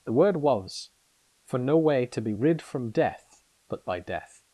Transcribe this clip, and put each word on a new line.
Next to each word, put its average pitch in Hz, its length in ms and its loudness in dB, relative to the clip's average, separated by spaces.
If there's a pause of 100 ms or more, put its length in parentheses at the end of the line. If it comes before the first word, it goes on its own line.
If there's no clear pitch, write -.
The 127 80 -2
word 175 240 4
was,' 139 520 -2 (560)
for - 120 -4
No 131 200 2
way 147 300 4
to 120 140 -6
be 110 120 -2
rid 147 300 2
from 120 300 -8
Death - 520 -4 (240)
but - 180 -10
by 90 140 -4
Death." - 420 -10 (120)